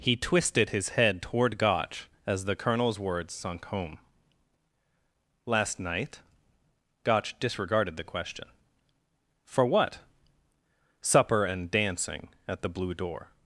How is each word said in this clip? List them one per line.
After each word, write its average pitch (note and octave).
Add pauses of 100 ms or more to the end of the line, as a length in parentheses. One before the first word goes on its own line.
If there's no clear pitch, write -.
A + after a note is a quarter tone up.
He B2
twisted C#3+
his G2+
head G#2
toward A#2
Gotch F#2+ (160)
as F#2+
the G2
Colonel's A#2
words F2
sunk F2
home. F2+ (1500)
"Last A2
night?" F2+ (840)
Gotch A2
disregarded G#2
the -
question. - (960)
"For -
what?" D3 (1000)
"Supper A2+
and F2+
dancing F2+ (180)
at F#2+
the F#2+
Blue F2+
Door." F2 (160)